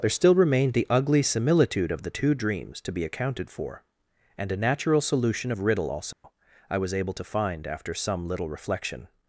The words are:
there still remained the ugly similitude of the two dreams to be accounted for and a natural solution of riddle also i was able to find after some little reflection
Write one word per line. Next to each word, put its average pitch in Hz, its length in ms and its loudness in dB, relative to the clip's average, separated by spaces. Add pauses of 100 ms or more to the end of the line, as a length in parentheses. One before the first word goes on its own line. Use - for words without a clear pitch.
there 107 80 2
still 180 260 6
remained 139 380 4
the 120 160 2
ugly 139 320 4
similitude 117 680 2
of 78 100 -4
the - 80 -6
two 147 260 0
dreams 104 480 -4
to - 100 -6
be 87 120 -4
accounted 120 460 -6
for - 340 -10 (540)
and 98 140 -4
a 95 60 0
natural 143 440 2
solution 123 500 0
of 110 120 -2
riddle 98 300 2
also - 420 -10 (380)
i 98 100 -2
was 92 140 -2
able 95 200 -2
to 92 100 -8
find 92 440 -4
after 78 280 -6
some 87 320 -4
little 87 220 -4
reflection 76 580 -6 (220)